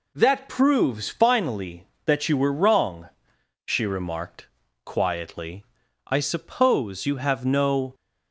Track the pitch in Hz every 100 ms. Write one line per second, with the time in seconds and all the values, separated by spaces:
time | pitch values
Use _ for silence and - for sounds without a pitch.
0 | _ 139 240 269 - - 277 277 151 107
1 | - - 233 247 160 104 92 85 - _
2 | - 147 - 143 139 143 202 208 110 85
3 | 85 _ _ _ _ _ - - 107 95
4 | 90 82 85 - - _ _ _ - -
5 | 92 85 82 - 82 95 _ _ _ _
6 | - 139 143 160 - - 254 196 107 95
7 | 139 139 143 127 127 139 143 139 131 -
8 | _ _ _